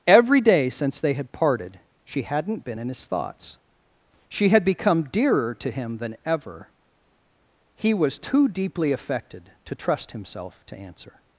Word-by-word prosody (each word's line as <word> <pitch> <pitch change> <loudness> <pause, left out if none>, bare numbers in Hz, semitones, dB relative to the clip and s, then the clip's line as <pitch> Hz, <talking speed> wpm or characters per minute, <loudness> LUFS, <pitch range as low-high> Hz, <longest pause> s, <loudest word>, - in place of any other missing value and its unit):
Every 240 +9 +9
day 175 - +5
since 140 +1 -3
they 145 -1 +1
had 135 -2 -7
parted 105 - -1 0.2
she - - -5
hadn't 155 +10 -4
been 120 -4 -8
in 120 +2 -7
his 130 - -8
thoughts; - - -7 0.7
she 205 - +2
had 215 -1 +6
become 175 -3 +2
dearer 150 - +1
to - - -5
him 115 -4 -7
than 115 -1 -7
ever. 160 -2 -5 1.1
He 220 0 +1
was 150 -8 0
too 280 0 +3
deeply 190 - -2
affected 135 - -6
to - - -9
trust - - -3
himself - - -12
to - - -15
answer. 95 -4 -15
150 Hz, 160 wpm, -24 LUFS, 125-195 Hz, 1.1 s, Every